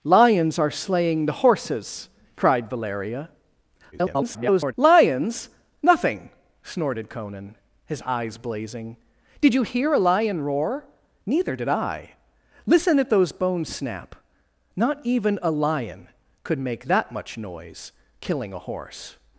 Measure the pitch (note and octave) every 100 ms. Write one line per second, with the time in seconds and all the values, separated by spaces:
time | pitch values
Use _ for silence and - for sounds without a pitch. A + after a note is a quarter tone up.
0 | - F#3+ A#3+ G3 D#3+ D3+ D3+ - - F3+
1 | E3+ D#3+ D3+ - B3+ G#3 - B2+ G2 -
2 | - _ _ - E3+ B2+ A2 A#2+ G#2+ G2+
3 | G2 B2 D#3+ _ _ _ _ _ - -
4 | F#3 C#4 B3 - - F#3+ - - D4+ F4
5 | G3+ B2+ F#3 A3+ - _ _ _ D#4 E4+
6 | D#3 G2+ - _ _ _ - - D3 A2+
7 | A2 B2 G#2 G2+ G2 G#2+ _ _ _ D3+
8 | - B2 A#2 A2 A#2+ G#2+ G#2+ A#2 A2+ A#2
9 | _ _ _ - C#4+ B3 A#3 A#3+ C#4+ C#4+
10 | F3+ F#3 A3+ F3+ C#3+ C#3+ E3 C#4 - _
11 | _ _ - D4+ F4 B2+ B2 F3+ C#3 D#2
12 | D#2+ _ _ _ _ _ - E4 F#4 C#4+
13 | C4+ G3+ F3 - F#3 F3+ D#3 - C3 F#2+
14 | - - _ _ _ _ _ - B3 D4
15 | A#3 B3 G3+ G3+ E3+ D3+ D3+ D3+ A2 C2+
16 | - _ _ _ - D3 C3 A#2 A#2+ G3
17 | - A#2 - - G#2 E2+ E2+ D#2 - _
18 | _ _ - D3+ G#2 F#2 - F#2+ C2+ -
19 | - - _